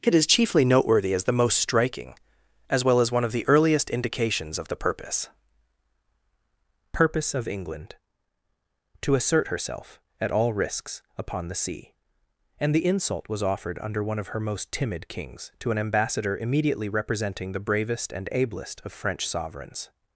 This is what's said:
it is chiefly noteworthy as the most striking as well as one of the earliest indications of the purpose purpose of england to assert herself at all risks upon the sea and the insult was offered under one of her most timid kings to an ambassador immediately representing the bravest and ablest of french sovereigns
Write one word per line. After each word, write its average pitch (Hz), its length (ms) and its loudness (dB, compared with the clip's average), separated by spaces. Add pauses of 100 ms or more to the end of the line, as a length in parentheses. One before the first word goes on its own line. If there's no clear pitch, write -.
it 190 120 4
is 156 100 6
chiefly 190 400 4
noteworthy 113 480 4
as 92 120 0
the 123 60 2
most 120 280 2
striking 113 560 0 (560)
as 131 120 2
well 127 160 6
as 117 120 4
one 120 120 2
of 113 100 -2
the 117 140 0
earliest 151 440 4
indications 113 680 -2
of 82 100 -6
the - 80 -4
purpose - 540 -2 (1600)
purpose 160 400 2
of 123 140 -2
england 85 480 -8 (1040)
to 139 140 2
assert 143 320 2
herself - 540 -8 (180)
at 107 100 -2
all 113 220 2
risks - 500 -4 (160)
upon 92 300 -6
the 87 80 -6
sea - 380 -8 (680)
and 147 140 2
the 160 100 2
insult 180 460 0
was 104 140 -2
offered 92 360 -2
under 107 240 -2
one 107 140 -2
of 104 120 -6
her 110 100 -4
most 107 320 -4
timid 104 360 -4
kings - 520 -12
to - 100 -2
an 110 80 0
ambassador 107 580 0
immediately 127 540 0
representing 104 640 -2
the 95 160 -4
bravest 110 440 -2
and 95 200 -6
ablest 117 520 -4
of 95 80 -10
french - 360 -4
sovereigns 80 640 -8 (240)